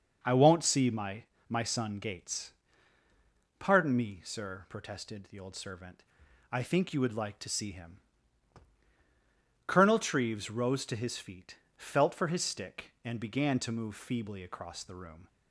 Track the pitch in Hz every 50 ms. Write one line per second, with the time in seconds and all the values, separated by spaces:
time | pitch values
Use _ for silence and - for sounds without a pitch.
0 | _ _ _ _ - 127 127 131 139 151 165 165 - - - 143 131 123 113 107
1 | 101 98 98 113 - _ _ _ _ _ 117 117 120 - - 127 113 107 104 98
2 | 95 110 92 85 _ - - - - - _ _ _ _ _ _ _ _ _ _
3 | _ _ _ _ _ _ _ _ _ _ _ _ - - 196 190 160 147 123 123
4 | 120 104 98 87 - - - 113 104 95 95 87 85 _ - 104 - - 101 92
5 | - - 113 101 95 - - 98 92 95 92 - - 101 92 87 92 90 - _
6 | _ _ _ _ - _ - _ _ _ 117 127 120 - 170 180 190 - - 143
7 | 127 123 107 113 107 104 98 _ - 107 - - 110 101 95 92 87 85 95 -
8 | _ _ _ _ _ _ _ _ _ _ _ - - _ _ _ _ _ _ _
9 | _ _ _ _ _ _ _ _ _ _ _ _ _ - - 180 190 208 226 214
10 | - - - 139 123 113 110 104 101 - 104 117 120 123 135 135 - - 127 104
11 | 123 120 - - - - 92 90 - - - _ _ _ _ _ - - - 147
12 | 143 175 - - 190 156 170 175 - - - - 98 90 - - - - _ _
13 | _ 117 120 113 120 110 - 135 143 147 131 123 - 123 113 113 113 107 101 -
14 | - - 127 117 110 101 104 95 90 87 - - 90 85 82 - - - 92 90
15 | 90 82 78 82 92 _ _ _ _ _